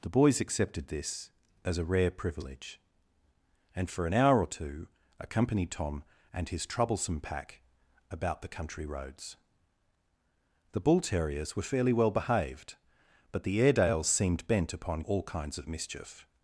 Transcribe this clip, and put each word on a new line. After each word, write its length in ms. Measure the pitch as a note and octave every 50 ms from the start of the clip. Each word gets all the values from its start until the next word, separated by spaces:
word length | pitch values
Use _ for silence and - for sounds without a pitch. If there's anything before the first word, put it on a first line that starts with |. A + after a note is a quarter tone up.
The 80 | - F2
boys 320 | - B2+ C#3+ D3 B2+ -
accepted 460 | E2+ - - - G#2 - - - C#2
this 420 | - D#2 D2+ - - - - - - _ _ _ _ _ _ _
as 140 | F#2 E2+
a 80 | F2 E2
rare 240 | E2 F#2 F#2 F#2 F2
privilege, 720 | - - - F2+ D#2 - C#2+ C2+ C2+ - - - - _ _ _ _ _ _ _ _ _ _ _ _ _ _ _ _ _ _ _ _
and 120 | F#2 F#2
for 200 | - - - F2
an 80 | E2 F2+
hour 260 | A#2 C3+ C#3 C3+ A2+
or 80 | E2+
two 400 | - - - E2 C#2+ C#2+ D#2 F2 - _ _ _ _ _ _
accompanied 540 | - - - A2+ A#2+ - A#2 G2+ F2+ E2
Tom 320 | - - D#2+ D2 D2 C#2+ - _ _ _ _ _
and 160 | - F#2 F2 -
his 160 | F#2 E2 -
troublesome 540 | - - - A#2+ A2+ A2+ F2+ - - E2 D2
pack 440 | - - D2+ C#2+ - - - - _ _ _ _ _ _ _ _ _ _
about 320 | - D#2+ F#2+ F2 D#2+ -
the 60 | -
country 380 | D#2 - - D#2+ D2+ - - D#2
roads. 500 | D2 C#2+ C2+ C2+ C2 C2 - - - - _ _ _ _ _ _ _ _ _ _ _ _ _ _ _ _ _ _ _ _ _ _ _ _ _ _ _
The 80 | - G#2
bull 220 | F2+ - E3 F#3
terriers 560 | - - G#2+ F2 D#2+ D2+ C#2+ D2 D#2 - -
were 140 | G#2 - -
fairly 220 | C3+ B2+ B2 B2+
well 180 | A#2+ A#2 A2+ A2
behaved, 640 | F#2+ A2 - - A#2+ G#2+ D#2+ C2 C2+ - - - - _ _ _ _ _ _ _ _ _ _ _
but 100 | - F#2+
the 180 | - F#2+ F#2+ G#2+
Airedales 460 | B2 C#3+ B2+ A#2 F#2+ E2+ E2 D#2+ D#2+
seemed 400 | - - - G#2 F2+ F2 D#2+ -
bent 260 | - A2+ G2+ E2 -
upon 280 | - E2+ - - D#2+ D#2
all 220 | D#2 - G2+ F#2+ -
kinds 340 | - - E2+ D2+ D2+ - -
of 80 | C#2
mischief. 600 | D#2+ E2 D#2 - - - - - - - - - _ _ _